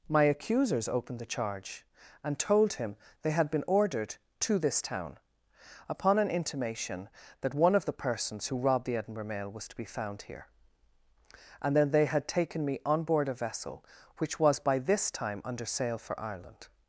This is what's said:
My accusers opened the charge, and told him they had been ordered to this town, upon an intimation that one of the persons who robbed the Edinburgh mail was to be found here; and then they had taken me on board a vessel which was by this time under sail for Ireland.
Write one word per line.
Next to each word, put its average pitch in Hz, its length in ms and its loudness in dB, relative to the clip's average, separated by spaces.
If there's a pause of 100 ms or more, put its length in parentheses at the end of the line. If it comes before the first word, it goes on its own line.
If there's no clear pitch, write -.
My 151 160 4
accusers 147 640 2
opened 120 320 -2
the 117 60 -6
charge, 101 600 -6 (380)
and 147 140 -2
told 208 360 4
him 107 220 -6 (260)
they 156 100 0
had 151 200 2
been 147 160 0
ordered 180 500 0 (240)
to 208 180 2
this 151 220 2
town, 87 380 -6 (680)
upon 196 320 4
an 208 100 2
intimation 117 800 -4 (320)
that 131 120 -2
one 165 220 6
of 190 100 2
the 147 80 -2
persons 107 540 -4
who 131 120 -4
robbed 127 300 2
the 120 120 -2
Edinburgh 110 280 -6
mail 101 260 -6
was 104 160 -12
to - 80 -18
be 117 100 -8
found 104 380 -8
here; - 240 -14 (1120)
and 143 140 0
then 147 160 6
they 151 140 6
had 143 220 0
taken 165 380 -2
me 139 200 -2
on 156 180 2
board 147 260 2
a 131 40 -4
vessel - 500 -6 (360)
which - 200 -4
was 147 200 6
by 135 200 2
this 175 320 0
time 104 320 -6
under 120 220 -6
sail 117 340 -2
for - 200 -8
Ireland. 92 500 -10 (200)